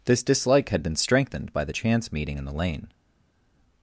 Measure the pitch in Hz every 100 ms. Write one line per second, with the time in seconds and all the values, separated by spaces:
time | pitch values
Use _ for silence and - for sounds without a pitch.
0 | - 123 - 135 123 143 - 85 80 78
1 | - 131 139 - - - 73 - 113 117
2 | 113 76 73 71 69 73 90 - - _
3 | _ _ _ _ _ _ _ _